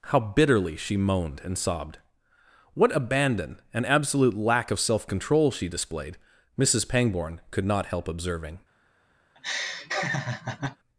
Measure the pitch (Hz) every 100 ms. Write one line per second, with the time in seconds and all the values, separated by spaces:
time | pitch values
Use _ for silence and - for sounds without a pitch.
0 | - 139 107 101 151 113 87 78 - 101
1 | 98 95 82 69 90 90 - 82 76 -
2 | _ _ _ _ _ _ _ - - 156
3 | 117 135 139 104 73 65 _ 113 117 143
4 | 139 143 127 101 107 120 - 101 - 107
5 | - 95 - 151 147 - 87 85 - 80
6 | 69 - _ _ _ - 135 113 - 123
7 | 120 92 78 82 - - 95 101 90 90
8 | 85 82 87 82 78 90 _ _ _ _
9 | _ _ _ _ - - - - - 202
10 | 160 139 127 - - - 139 - _